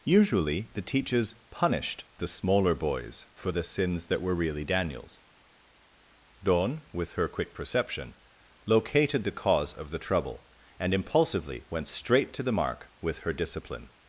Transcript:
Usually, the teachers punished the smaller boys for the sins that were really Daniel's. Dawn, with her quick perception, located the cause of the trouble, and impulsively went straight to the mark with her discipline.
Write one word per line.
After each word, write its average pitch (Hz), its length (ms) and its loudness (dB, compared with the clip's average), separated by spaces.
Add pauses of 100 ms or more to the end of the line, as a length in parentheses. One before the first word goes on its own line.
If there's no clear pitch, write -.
Usually, 113 680 4
the 104 80 -4
teachers 123 540 0 (160)
punished - 540 -2 (120)
the 87 100 -6
smaller 95 460 2
boys 67 600 -4
for - 180 -6
the 85 100 -2
sins 90 460 -2
that 71 140 0
were 92 120 0
really 78 320 -2
Daniel's. 80 560 -4 (1200)
Dawn, 98 380 2 (100)
with 87 220 -4
her 85 140 0
quick - 260 -4
perception, - 640 -4 (500)
located 113 580 2
the 95 140 -4
cause 76 360 2
of 76 180 -10
the 80 80 -4
trouble, 67 440 -2 (360)
and 92 140 0
impulsively 92 760 0
went 113 180 -4
straight - 460 2
to - 100 -6
the 123 100 0
mark 71 360 0 (140)
with 82 180 -2
her 82 140 -2
discipline. 69 560 -6 (200)